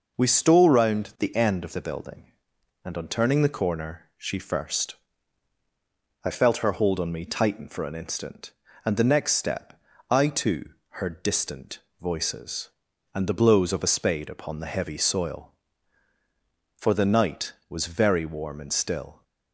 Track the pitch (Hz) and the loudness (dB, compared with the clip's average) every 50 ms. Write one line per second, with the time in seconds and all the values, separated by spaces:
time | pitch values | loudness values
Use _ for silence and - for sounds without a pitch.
0 | _ _ _ - 127 123 - - - 160 165 175 180 170 139 120 113 110 107 107 | _ _ _ 0 2 4 4 4 6 6 8 8 8 8 8 6 6 4 2 0
1 | 104 - - _ 107 98 - 113 117 107 95 90 82 85 - 90 76 78 71 71 | -4 -6 -4 _ -4 -2 2 2 2 2 2 0 -4 -6 -8 -6 -6 -4 -6 -6
2 | - - - - - _ _ _ _ _ _ _ _ _ _ _ _ 92 85 85 | -8 -12 -16 -18 -20 _ _ _ _ _ _ _ _ _ _ _ _ -10 -8 -8
3 | 82 85 - - 113 123 139 151 147 143 - - 98 87 85 80 78 80 78 - | -8 -6 -2 0 2 2 2 2 2 0 0 0 -2 -2 -2 -4 -6 -10 -10 -14
4 | _ _ _ _ - - - 92 - - 90 78 76 - - - - - - _ | _ _ _ _ -8 -6 -6 -6 -4 -4 -4 -4 -4 -4 -6 -6 -6 -6 -10 _
5 | _ _ _ _ _ _ _ _ _ _ _ _ _ _ _ _ _ _ _ _ | _ _ _ _ _ _ _ _ _ _ _ _ _ _ _ _ _ _ _ _
6 | _ _ _ _ - 92 - - 131 120 110 - - 107 95 - 110 101 95 90 | _ _ _ _ -6 -6 0 4 4 4 4 2 0 -2 2 2 2 2 2 0
7 | 87 85 82 82 85 - - - 117 107 98 - 71 - - - 80 71 78 82 | -2 -4 -4 -6 -6 -8 -2 0 0 0 0 -4 -14 -12 -8 -8 -6 -6 -6 -10
8 | 82 - - - - 71 - - - - _ _ _ _ - - _ 113 104 98 | -8 -8 -8 -8 -8 -12 -14 -14 -20 -20 _ _ _ _ -20 -6 _ -2 0 2
9 | 117 123 143 151 - - - - - - 64 - - _ - _ _ _ _ _ | 4 4 4 2 2 0 -2 -2 -2 -4 -4 -6 -8 _ -20 _ _ _ _ _
10 | _ _ 120 135 147 151 143 - - 113 87 71 - - - _ _ _ - - | _ _ 2 2 2 2 0 0 0 0 -2 -2 -6 -14 -20 _ _ _ -8 -6
11 | 98 87 82 - _ 101 - - - - 73 67 65 - - - _ _ _ _ | -6 -6 -6 -2 _ -2 0 0 -2 -4 -8 -12 -12 -14 -16 -16 _ _ _ _
12 | 87 90 85 78 - - - 57 60 - - - - _ _ _ _ _ _ _ | -4 -4 -2 -2 -4 -6 -6 -8 -12 -10 -10 -10 -10 _ _ _ _ _ _ _
13 | _ _ _ 98 95 90 95 87 117 113 110 98 90 85 98 82 - 90 - - | _ _ _ -2 -2 -2 2 4 6 6 6 6 4 2 -2 -2 0 0 0 2
14 | - 98 85 76 76 - - - - - 78 76 80 78 - 98 87 80 76 73 | 0 -2 -2 -2 -6 -10 -14 -12 -10 -10 -8 -8 -8 -6 -4 -4 -4 -4 -4 -2
15 | - - - 98 87 78 69 71 - - _ _ _ _ _ _ _ _ _ _ | -2 0 0 0 -2 -4 -6 -10 -16 -20 _ _ _ _ _ _ _ _ _ _
16 | _ _ _ _ _ _ _ _ _ _ _ _ _ _ _ _ - 110 101 92 | _ _ _ _ _ _ _ _ _ _ _ _ _ _ _ _ 0 2 2 4
17 | 101 98 104 113 107 80 76 - - - - _ _ _ - 82 - 85 82 - | 2 4 4 2 2 0 -2 -8 -12 -12 -12 _ _ _ -8 -8 -8 -6 0 2
18 | 110 104 95 85 82 78 80 76 78 76 71 73 73 71 - - - - 87 73 | 2 4 4 2 -2 -4 -6 -8 -8 -8 -10 -12 -8 -6 -4 -4 -2 -4 -4 -6
19 | - - - _ _ _ _ _ _ _ | -6 -12 -18 _ _ _ _ _ _ _